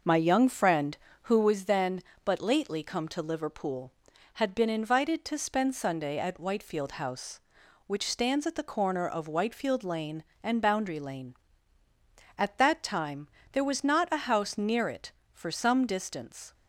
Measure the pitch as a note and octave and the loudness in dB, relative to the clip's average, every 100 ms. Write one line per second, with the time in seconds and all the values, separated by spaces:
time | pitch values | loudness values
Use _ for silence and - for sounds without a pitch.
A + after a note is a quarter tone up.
0 | F3+ E3 E3 G3 B3+ - G3 D#3+ C#3+ - | 4 4 6 6 4 6 4 4 2 -6
1 | - - - A3+ G#3 G3+ F#3 G3 F#3 F#3 | -18 -20 2 4 6 2 2 2 2 -2
2 | - - - F3+ F#3+ D4 - D#3+ D3+ F#3 | -10 -6 -2 -2 2 0 0 -6 -4 -6
3 | D#3+ - D#3 D#3+ D3+ - D3+ B2+ B2+ _ | -4 -6 -4 -4 -4 -4 -6 -6 -10 _
4 | _ _ - - G#3+ F#3+ A3+ A3 A3 B3+ | _ _ -20 -4 -2 2 0 0 2 2
5 | D4 E4 - D4+ - C4 C4+ B3+ G3+ E3 | 2 -2 -4 -8 -4 0 0 0 -4 -2
6 | D3 D3 F3+ F3+ F3 G3+ - D#3+ C#3 - | -4 -2 -4 -4 -6 -6 -4 -6 -6 -4
7 | C3+ B2+ - - _ _ - _ - G3+ | -6 -6 -12 -16 _ _ -20 _ -6 -4
8 | - - B3 C#4+ E4 D#4+ D4 - F#3+ F#3 | -2 -2 0 0 0 -4 -6 -2 0 0
9 | F3 E3 D#3 D#3 G#3 - C#4 C4 F#3 E3 | -2 -4 -2 -2 -2 -2 -2 -2 -2 -4
10 | D3+ D#3 - _ G#3 A#3 G#3+ G#3+ G3+ D#3 | -4 -8 -12 _ -4 2 2 2 -2 -6
11 | C#3 C3+ B2+ - _ _ _ _ _ _ | -8 -10 -12 -18 _ _ _ _ _ _
12 | _ - - - G3+ - C4+ D#4+ - F#3+ | _ -20 -20 -4 -4 4 4 4 -2 -4
13 | D3+ C#3+ D3+ _ - C4+ C#4 C4+ C#4 D4+ | -4 -8 -12 _ -6 -2 0 0 2 2
14 | E4+ D#4 B3+ A3 G#3 - G#3 A#3 G3 A2+ | 2 -2 2 2 2 -2 0 0 0 -4
15 | - _ _ _ E3+ - A#3+ B3+ B3+ F#3 | -14 _ _ _ -8 0 2 4 2 -2
16 | - C#3 - - - _ | -4 -10 -12 -16 -20 _